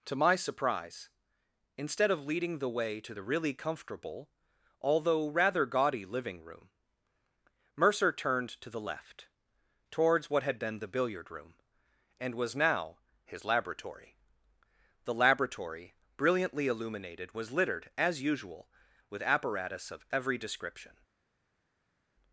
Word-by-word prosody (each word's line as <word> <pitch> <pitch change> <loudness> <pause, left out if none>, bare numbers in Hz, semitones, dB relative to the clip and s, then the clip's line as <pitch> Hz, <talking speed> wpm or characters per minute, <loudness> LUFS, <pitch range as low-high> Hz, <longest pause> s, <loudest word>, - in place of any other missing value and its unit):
To 140 - -4
my 155 +6 +7
surprise, 185 - -2 0.7
instead 155 +9 +2
of 160 -7 -1
leading 170 +2 -2
the 135 -2 -2
way 115 -3 -3
to 115 +2 -11
the 100 -3 -10
really 155 +6 0
comfortable, 160 +3 -8 0.5
although 155 +2 +3
rather 175 +5 +4
gaudy 130 -5 +2
living 95 -4 -6
room, 85 +1 -18 1.1
Mercer 205 +1 +5
turned 125 -4 0
to 125 - -13
the 115 -1 -7
left, 105 - -10 0.6
towards 165 0 +3
what 145 -2 +2
had 135 -4 -1
been 110 -1 -4
the 110 - -7
billiard 125 0 -3
room, - - -13 0.6
and 125 -1 -4
was 120 0 -2
now 140 - +2 0.3
his - - -12
laboratory. - - -2 0.9
The - - -2
laboratory, 85 +2 +3 0.2
brilliantly 165 -2 +2
illuminated, 105 -8 -5
was 115 +1 -7
littered, 185 +6 0
as 165 -1 +2
usual, 145 -1 -3 0.4
with - - -9
apparatus - - 0
of - - -13
every 135 -1 +1
description. 110 -2 -8
135 Hz, 125 wpm, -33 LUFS, 115-160 Hz, 1.1 s, my